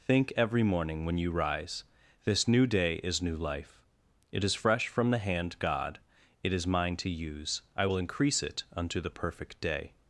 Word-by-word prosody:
Think 130 0 +4
every 120 0 +4
morning 80 -5 0
when 85 +1 -1
you 85 0 0
rise 85 0 -2 0.4
"This 105 -2 +4
new 125 +2 +7
day 90 -8 +2
is 90 -1 0
new 85 -2 -2
life. 75 -3 -6 0.5
It 95 - -2
is 100 0 +4
fresh 110 +2 +3
from 120 0 +2
the 120 - +3
hand 85 -5 -2
God. - - -1 0.4
It 95 - 0
is 90 -2 0
mine 90 -1 +1
to 95 - -2
use. 80 -3 -4
I 100 - +3
will 95 -1 +2
increase 140 +10 +2
it - - -4
unto 85 0 -2
the - - -5
Perfect - - -8
Day." - - -3
90 Hz, 190 wpm, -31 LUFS, 85-110 Hz, 0.5 s, new